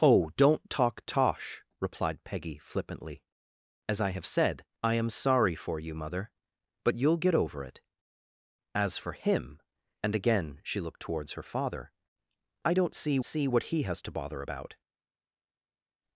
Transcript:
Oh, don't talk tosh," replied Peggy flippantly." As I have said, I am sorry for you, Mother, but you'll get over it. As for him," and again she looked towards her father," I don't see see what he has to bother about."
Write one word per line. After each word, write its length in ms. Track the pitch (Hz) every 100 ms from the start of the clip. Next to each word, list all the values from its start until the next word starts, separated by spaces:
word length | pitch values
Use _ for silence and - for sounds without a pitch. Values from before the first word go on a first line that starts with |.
Oh, 280 | 151 110 78
don't 320 | - 139 156 -
talk 360 | - 120 -
tosh," 580 | - - 123 80 - - _ _
replied 440 | 95 - 82 80
Peggy 340 | - 92 80 76
flippantly." 640 | - 98 - - 78 73 _ _ _ _ _ _ -
As 120 | 104
I 80 | 101
have 160 | 92
said, 400 | - - 127 76 - _
I 140 | 113
am 160 | 117 113
sorry 440 | - 135 131 104
for 240 | 80 - 80
you, 140 | 80
Mother, 380 | 78 78 87 104 _ _ _ _ _
but 120 | -
you'll 260 | 117 139 165
get 140 | 180
over 280 | 156 80 73
it. 180 | 67 - _ _ _ _ _ _ _ _ _
As 240 | 101 101 -
for 160 | 87
him," 480 | 80 202 156 64 73 _ _ _ _
and 140 | 107
again 440 | 104 117 107 80 71
she 180 | - 101
looked 200 | 82 -
towards 320 | - 82 76
her 100 | -
father," 480 | - 127 139 69 62 _ _ _ _ _ _ _
I 80 | 143
don't 220 | 180 180
see 240 | - 151 139
see 240 | 120 156 139
what 260 | 120 -
he 100 | 165
has 200 | 104 85
to 80 | -
bother 320 | 76 71 71
about." 340 | - 67 - - _ _ _ _ _ _ _ _ _ _ _ _ _